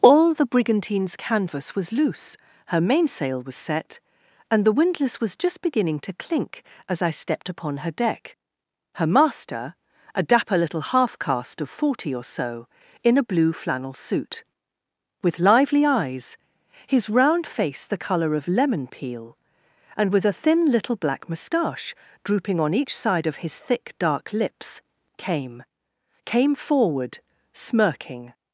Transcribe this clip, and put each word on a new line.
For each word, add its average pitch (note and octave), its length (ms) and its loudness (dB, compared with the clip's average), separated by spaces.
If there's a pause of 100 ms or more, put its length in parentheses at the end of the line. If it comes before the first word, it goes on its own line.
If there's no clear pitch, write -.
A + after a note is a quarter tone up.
All D#4 300 8
the D4 140 0
brigantine's G#3 680 0
canvas F#3+ 600 -4
was F#3 160 -4
loose, B3 440 -2 (320)
her E3+ 140 2
mainsail F3 640 0
was C3 120 -10
set, - 440 -6 (500)
and G#3+ 160 2
the A3 60 6
windlass D4 480 0
was G#3+ 160 -2
just - 260 -4
beginning F3 380 0
to F#3 140 -8
clink - 500 -6 (260)
as F3+ 140 -2
I E3 80 0
stepped - 380 -6
upon D3+ 280 -6
her C#3 140 -6
deck: - 440 -4 (600)
her E3+ 100 0
master, E3+ 680 0 (400)
a G3 80 0
dapper A3 340 2
little E3+ 240 0
half B3+ 380 0
caste B2 420 -4
of C3+ 80 -6
forty A#3+ 460 -2
or A#2+ 80 -6
so, A#2+ 440 -6 (360)
in A#3+ 140 6
a B3+ 100 0
blue E3 240 2
flannel C3+ 400 -6
suit, - 540 -6 (760)
with F3 160 0
lively C4 460 4
eyes, D3+ 540 -2 (500)
his B3 220 0
round C#4+ 360 4
face - 400 -4
the - 180 -6
colour E3 320 0
of D3 120 -4
lemon F#3+ 400 0
peel, A#2 480 -10 (600)
and G3+ 160 2
with G3 100 4
a G#3 160 0
thin D#4+ 320 4
little A#3 240 0
black - 320 -4
moustache E3 680 -4 (300)
drooping G3 340 0
on D#3 160 2
each C4+ 220 -2
side F3+ 300 0
of - 180 -4
his - 160 -8
thick, - 380 -4
dark D#3 340 -2
lips, - 480 -6 (380)
came C3 440 -6 (640)
came C#4 320 2
forward D#3+ 640 0 (320)
smirking. C3+ 800 -2 (220)